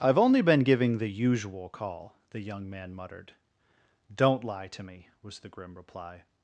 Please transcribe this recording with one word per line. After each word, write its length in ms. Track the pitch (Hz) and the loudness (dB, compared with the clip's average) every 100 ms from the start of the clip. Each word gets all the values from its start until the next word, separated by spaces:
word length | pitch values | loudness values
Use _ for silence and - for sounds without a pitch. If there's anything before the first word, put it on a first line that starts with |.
"I've 140 | 127 143 | 6 6
only 240 | 247 262 | 6 6
been 200 | 175 147 | 6 6
giving 360 | 127 127 123 113 | 6 4 4 0
the 100 | 110 | -4
usual 600 | 98 123 120 101 95 92 | 0 2 2 -2 -12 -14
call," 480 | - 104 82 95 _ _ | -10 -10 -10 -16 _ _
the 100 | 113 | -14
young 300 | 101 101 98 | -10 -12 -12
man 260 | 95 92 92 | -12 -14 -14
muttered. 380 | 92 90 92 _ _ _ _ _ _ _ _ | -14 -16 -20 _ _ _ _ _ _ _ _
"Don't 300 | 101 131 131 | 2 2 2
lie 220 | 117 98 95 | -4 -10 -12
to 160 | - | -14
me," 260 | 95 90 - _ | -16 -18 -20 _
was 160 | 104 - | -18 -18
the 100 | 101 | -18
grim 260 | 95 90 | -18 -18
reply. 520 | 90 90 95 87 87 87 _ | -18 -18 -16 -14 -16 _ _